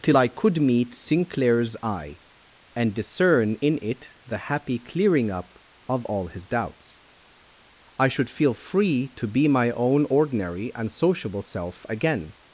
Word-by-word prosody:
Till 150 -3 +6
I 130 -2 +7
could 175 - +1
meet 120 -2 +3
Sinclair's 125 -9 +1
eye 85 -10 -6 0.5
and 115 -3 0
discern 110 - +3
in 150 +1 +2
it 110 +4 -7
the 110 -4 -4
happy 145 +4 -3
clearing 145 - +1
up 90 0 -9 0.3
of 130 -1 -1
all 100 -4 -3
his 85 +1 -10
doubts, - - -5 1.0
I 135 - +6
should 135 -2 -1
feel 145 -2 +2
free 155 - 0
to 120 - -4
be 130 +8 +3
my 125 -4 +4
own 130 +5 +3
ordinary 120 - 0
and 115 -2 -5
sociable 110 - 0
self 90 -1 -7
again. 110 - -2
120 Hz, 150 wpm, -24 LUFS, 110-145 Hz, 1.0 s, I